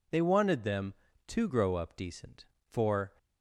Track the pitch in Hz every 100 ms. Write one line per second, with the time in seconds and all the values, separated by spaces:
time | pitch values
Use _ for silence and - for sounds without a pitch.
0 | _ 160 170 196 202 147 107 98 98 -
1 | _ _ - - 220 127 98 87 85 -
2 | 90 - - - - _ _ - 107 101
3 | 95 _ _ _